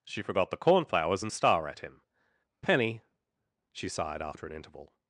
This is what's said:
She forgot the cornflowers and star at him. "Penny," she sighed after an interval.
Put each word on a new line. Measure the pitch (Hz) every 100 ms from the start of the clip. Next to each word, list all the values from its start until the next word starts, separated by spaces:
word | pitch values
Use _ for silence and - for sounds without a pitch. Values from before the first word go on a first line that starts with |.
She | - -
forgot | 104 98 90
the | -
cornflowers | 160 185 151 87 80 98
and | 110
star | - 131 90 76
at | -
him. | 76 - _ _ _ _ _ _
"Penny," | - 156 113 110 _ _ _ _ _ _ _
she | - 92
sighed | - 80 76
after | 78 -
an | 80
interval. | 78 78 69 71 _